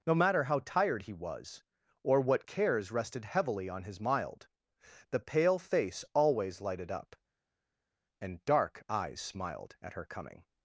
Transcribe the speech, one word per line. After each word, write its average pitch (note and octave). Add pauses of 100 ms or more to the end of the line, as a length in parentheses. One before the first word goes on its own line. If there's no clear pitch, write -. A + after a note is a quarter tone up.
No E3
matter F3
how C#3
tired F3
he G#2+
was, E2 (400)
or C3+
what C3
cares A#2+
rested A2+
heavily G#2+
on F#2
his F#2+
mild, A2 (640)
the B2
pale E3+
face A#2
always A#2
lighted F#2
up, - (1040)
and F#2
dark C#3
eyes F2+
smiled E2+
at F2+
her F2
coming. - (200)